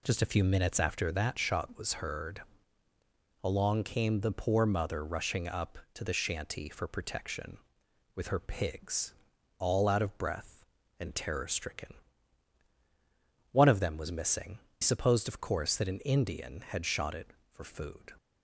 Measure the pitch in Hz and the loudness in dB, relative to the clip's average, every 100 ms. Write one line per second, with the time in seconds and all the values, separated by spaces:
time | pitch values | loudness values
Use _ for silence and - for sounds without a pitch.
0 | - 120 - 104 95 95 90 - 78 - | 0 2 4 4 6 4 4 2 0 2
1 | 85 92 113 - - 87 - - - - | -2 0 -2 -2 -2 -2 -2 -8 -6 -4
2 | 73 76 80 - - - _ _ _ _ | -4 -6 -8 -10 -16 -20 _ _ _ _
3 | _ _ _ _ 95 98 101 107 101 - | _ _ _ _ 2 4 4 2 0 0
4 | 110 107 110 - - 110 110 90 80 78 | 2 2 0 0 2 4 4 2 0 -2
5 | 78 82 - 95 85 87 85 - - - | -4 -4 -2 -4 -4 -4 -6 -10 -18 -8
6 | 101 90 - 80 76 - 76 - 87 - | -4 -2 -2 -4 -6 -8 -8 -8 -6 -6
7 | - - - - - - _ _ _ _ | -6 -8 -8 -10 -10 -14 _ _ _ _
8 | _ - - 95 - - 101 - - - | _ -8 -4 -4 -4 -4 -4 -6 -8 -6
9 | - - _ _ _ _ 92 95 101 101 | -6 -12 _ _ _ _ 2 4 4 2
10 | 101 - 80 85 - - _ _ _ _ | 0 -2 -4 -4 -10 -20 _ _ _ _
11 | 82 - - 71 64 - - - - - | -8 -6 -4 -4 -4 -4 -6 -12 -14 -18
12 | _ _ _ _ _ _ _ _ _ _ | _ _ _ _ _ _ _ _ _ _
13 | _ _ _ _ _ 127 143 104 87 78 | _ _ _ _ _ 8 8 8 2 -2
14 | 80 82 76 - - 104 _ _ - 113 | -4 -2 -2 -2 -4 -14 _ _ 0 2
15 | 127 120 - - - 90 71 - 92 92 | 4 4 2 -8 -4 -2 0 0 -2 -2
16 | - 135 131 - 64 65 - 85 82 - | 2 2 2 -2 -8 -12 -6 -4 -2 -2
17 | 76 82 - - _ - - - 76 - | -2 -4 -12 -20 _ -16 -14 -10 -10 -10
18 | - - _ _ | -18 -20 _ _